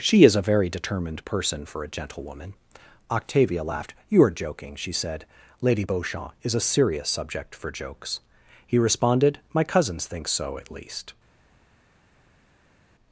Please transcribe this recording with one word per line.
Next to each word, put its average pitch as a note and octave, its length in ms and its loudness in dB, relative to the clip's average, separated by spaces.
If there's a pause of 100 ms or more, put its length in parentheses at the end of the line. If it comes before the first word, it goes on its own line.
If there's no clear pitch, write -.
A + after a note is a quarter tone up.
She G#3 220 8
is G#2 120 10
a G#2 60 2
very G#2 260 2
determined E2+ 580 -6
person D2 420 -4
for D#2 160 -10
a D2 80 -12
gentlewoman." D2 640 -12 (560)
Octavia A2+ 520 2
laughed. D2+ 300 -8 (160)
"You G3+ 140 8
are G#2+ 80 6
joking," D2 440 -10
she - 160 -10
said. D#2+ 360 -6 (340)
"Lady A#2 220 2
Beauchamp F2+ 540 -6 (100)
is A2+ 100 -2
a A#2 60 0
serious E2+ 480 0
subject - 440 -8
for - 200 -10
jokes," - 480 -10 (440)
he - 140 0
responded. B2 640 2 (120)
"My D#3+ 120 0
cousins G#2+ 420 -2
think E2 220 -10
so, C#2 280 -4
at - 140 -14
least." - 440 -16 (2000)